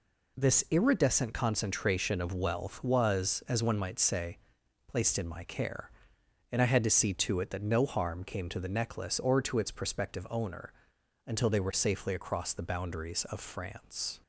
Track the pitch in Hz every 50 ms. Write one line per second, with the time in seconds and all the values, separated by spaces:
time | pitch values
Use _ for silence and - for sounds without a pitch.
0 | _ _ _ _ _ _ _ 131 131 131 123 - - - - 165 214 269 277 -
1 | - 131 - - 131 113 - - 127 117 110 - - 98 - - - 110 95 90
2 | - - 104 90 87 87 95 92 87 87 87 90 - 98 - - - 123 127 127
3 | 117 107 98 95 92 92 - - - - 127 110 113 117 110 104 95 92 - -
4 | - - 117 90 87 85 87 - _ _ _ _ _ _ _ _ _ - - 123
5 | 110 - - - 90 85 85 87 87 - - - 120 - - - - - - -
6 | - _ _ _ _ _ _ _ _ _ - 117 123 117 131 123 110 110 - -
7 | - 104 95 - - - 101 87 92 - - 98 104 104 117 117 135 135 - -
8 | 87 85 85 90 95 - - 101 87 85 - 95 90 90 98 113 117 - - 95
9 | 95 95 - - - 131 131 135 131 - - 117 101 - - - 98 - - -
10 | 98 - - 95 95 - 120 117 113 95 85 85 - - - - _ _ _ _
11 | _ _ _ _ _ - 113 104 120 110 104 104 92 95 - - - 107 98 -
12 | - 98 92 87 - - 101 87 87 - - - 87 - 90 87 92 90 85 80
13 | 80 82 85 - - - - - - - - 98 90 92 - - - - - -
14 | - - - - _